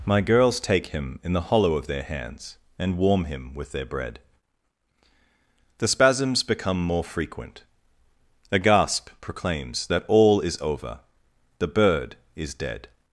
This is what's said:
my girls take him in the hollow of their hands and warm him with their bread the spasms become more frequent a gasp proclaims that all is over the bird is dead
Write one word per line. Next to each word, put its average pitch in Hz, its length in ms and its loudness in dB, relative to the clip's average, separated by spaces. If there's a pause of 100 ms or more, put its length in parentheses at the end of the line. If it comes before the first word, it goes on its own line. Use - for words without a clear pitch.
my 101 160 2
girls 117 380 4
take 92 280 0
him 69 360 -8
in 85 100 -4
the 87 80 0
hollow 92 340 2
of 71 120 -6
their 69 160 -6
hands - 540 -12 (220)
and 90 180 -2
warm 95 280 2
him 65 280 -10
with 69 180 -10
their 67 140 -6
bread 64 340 -8 (1600)
the 113 100 -2
spasms 131 560 2
become 95 380 -2
more 85 220 0
frequent - 600 -8 (880)
a 101 60 2
gasp 95 520 2 (100)
proclaims 71 680 -6
that 87 200 0
all 107 340 6
is 82 200 -4
over 71 380 -6 (600)
the 87 80 -2
bird 80 480 2 (200)
is 78 200 -8
dead 58 320 -10 (260)